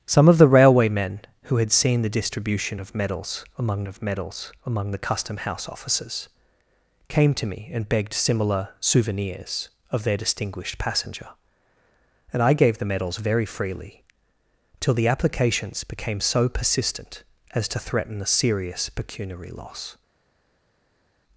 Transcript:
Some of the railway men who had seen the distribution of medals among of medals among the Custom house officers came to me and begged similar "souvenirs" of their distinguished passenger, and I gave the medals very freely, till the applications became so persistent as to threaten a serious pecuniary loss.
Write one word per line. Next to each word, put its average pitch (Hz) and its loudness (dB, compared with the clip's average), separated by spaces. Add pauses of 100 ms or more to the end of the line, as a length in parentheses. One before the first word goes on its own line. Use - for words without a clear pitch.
Some 151 8
of 170 10
the 156 12
railway 131 8
men 101 -2 (220)
who 127 -2
had 110 0
seen 123 2
the 110 0
distribution 104 -4
of 95 -12
medals 95 -4 (140)
among 101 -2
of 95 -12
medals 95 -6 (140)
among 104 -2
the 98 -4
Custom - -4
house - -8
officers - -8 (800)
came 147 4
to - -4
me 104 -10
and 110 -6
begged 107 -2
similar 104 -2 (100)
"souvenirs" 101 -2 (220)
of 107 -4
their 107 0
distinguished - -6
passenger, - -6 (1040)
and 123 0
I 123 6
gave 127 4
the - -4
medals 95 -4
very 107 0
freely, - -8 (760)
till 131 2
the 113 2
applications 123 0
became - -8
so 123 0
persistent - -4 (320)
as 113 -2
to - -6
threaten 110 -4
a 95 -6
serious 98 -2
pecuniary 92 -10
loss. - -14 (1400)